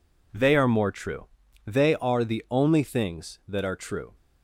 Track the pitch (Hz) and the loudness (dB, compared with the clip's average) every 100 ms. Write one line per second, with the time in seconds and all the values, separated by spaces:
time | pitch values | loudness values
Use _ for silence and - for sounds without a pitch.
0 | _ _ _ 104 135 147 131 110 101 - | _ _ _ 0 4 4 4 2 0 -4
1 | 98 - - _ _ _ - 117 151 160 | -10 -10 -14 _ _ _ -4 2 2 2
2 | 127 123 117 113 - 123 147 160 131 123 | 0 0 0 -4 -2 0 4 2 0 -2
3 | 101 82 90 - - 98 95 92 - 90 | -2 -6 -14 -20 -8 -4 -4 -6 -8 -8
4 | 60 _ _ _ | -10 _ _ _